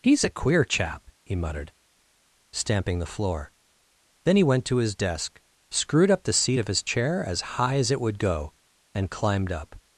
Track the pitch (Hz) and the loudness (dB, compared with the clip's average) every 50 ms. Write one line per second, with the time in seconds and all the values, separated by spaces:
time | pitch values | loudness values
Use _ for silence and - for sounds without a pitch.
0 | - 247 294 - - - - - - 127 165 175 127 - - - 95 80 76 - | 6 4 4 4 2 -2 -2 -2 0 2 4 4 2 2 0 -2 -2 -4 -6 -12
1 | _ - _ _ _ - 98 90 85 78 76 76 71 - _ _ _ _ _ _ | _ -20 _ _ _ -6 -4 -2 -2 -4 -4 -6 -10 -12 _ _ _ _ _ _
2 | _ _ _ _ _ _ _ _ _ _ - - - - 110 98 92 - 90 87 | _ _ _ _ _ _ _ _ _ _ -8 -6 -2 0 0 0 0 -2 -2 -4
3 | 85 - - - 107 95 85 78 76 - _ _ _ _ _ _ _ _ _ _ | -4 -6 -6 -4 -2 -2 -2 -4 -8 -12 _ _ _ _ _ _ _ _ _ _
4 | _ _ _ _ _ 165 190 202 185 139 127 127 - - 131 123 117 110 101 - | _ _ _ _ _ 4 4 6 6 4 4 2 2 0 0 0 0 0 -2 -2
5 | 104 92 82 - - - _ - _ _ _ _ _ _ - - - - - 156 | -4 -4 -2 -4 -8 -10 _ -18 _ _ _ _ _ _ -4 -4 -2 2 4 4
6 | 185 196 196 - _ - - - - - 127 123 110 104 98 - - - - 123 | 4 4 4 2 _ 0 0 2 2 2 0 0 0 0 -2 -2 -2 -2 -2 0
7 | 120 143 175 190 - - 87 - - - - - 120 127 135 139 127 110 139 123 | 0 0 -2 -2 -4 -4 -4 -6 -6 -6 -2 -2 0 0 2 0 2 0 0 0
8 | 120 110 107 101 110 98 87 78 73 73 _ _ _ _ _ _ _ _ _ 104 | 0 -2 -2 0 0 0 0 -2 -4 -8 _ _ _ _ _ _ _ _ _ -4
9 | 98 92 - - - 104 101 98 98 87 90 80 82 _ - - _ _ _ | -4 -4 -2 -2 0 0 2 0 0 -2 -4 -6 -8 _ -18 -20 _ _ _